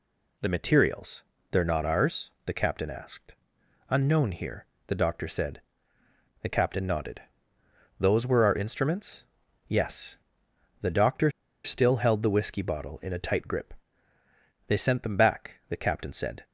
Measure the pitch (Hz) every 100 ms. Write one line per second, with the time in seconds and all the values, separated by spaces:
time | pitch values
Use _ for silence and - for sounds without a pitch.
0 | _ _ _ _ 101 87 - 151 85 -
1 | - - _ _ _ 92 85 80 76 82
2 | 143 - - _ - - 82 - 73 69
3 | - - - _ _ _ _ _ _ 135
4 | 139 156 120 87 71 55 - _ - 92
5 | 85 - - - 76 - _ _ _ _
6 | _ _ _ _ 98 - 87 98 92 80
7 | - - - _ _ _ _ _ _ _
8 | 92 110 127 123 107 - 104 - 139 190
9 | - - _ _ _ _ _ 104 80 -
10 | - - _ _ _ _ _ _ 95 87
11 | 110 - 156 - _ _ - - 123 127
12 | 120 107 110 101 - - 92 76 71 78
13 | 92 87 - 95 - 90 - - _ _
14 | _ _ _ _ _ _ _ 104 - 127
15 | - 98 110 - - - _ - - 78
16 | 73 - 57 57 -